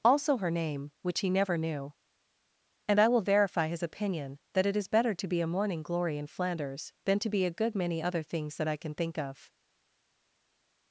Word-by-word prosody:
Also 280 Hz, +4 st, +6 dB
her 185 Hz, -6 st, -1 dB
name, 150 Hz, -4 st, -3 dB
which 180 Hz, -1 st, 0 dB
he 195 Hz, -, 0 dB
never 190 Hz, -1 st, +2 dB
knew. 150 Hz, -3 st, -3 dB, 0.9 s
And 210 Hz, 0 st, +5 dB
I 215 Hz, -, +9 dB
will 240 Hz, 0 st, +5 dB
verify 195 Hz, -4 st, +3 dB
his 170 Hz, +1 st, -4 dB
opinion 160 Hz, -6 st, -4 dB
that 190 Hz, 0 st, +4 dB
it 200 Hz, 0 st, +1 dB
is 205 Hz, -2 st, 0 dB
better 225 Hz, +2 st, +4 dB
to 190 Hz, +1 st, -5 dB
be 175 Hz, -1 st, +1 dB
a 165 Hz, -, 0 dB
Morning 180 Hz, -1 st, -1 dB
Glory 175 Hz, -1 st, -1 dB
in 145 Hz, 0 st, -6 dB
Flanders 155 Hz, -5 st, -4 dB
than 195 Hz, +1 st, +3 dB
to 220 Hz, -, -1 dB
be 200 Hz, -3 st, +2 dB
a 180 Hz, -, 0 dB
good 220 Hz, +6 st, -1 dB
many 175 Hz, -4 st, -1 dB
other 175 Hz, -1 st, -1 dB
things 155 Hz, -1 st, -5 dB
that 155 Hz, -, -1 dB
I 155 Hz, -1 st, 0 dB
can 150 Hz, 0 st, -8 dB
think 165 Hz, 0 st, -3 dB
of. 135 Hz, -2 st, -7 dB
175 Hz, 205 wpm, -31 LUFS, 155-200 Hz, 0.9 s, I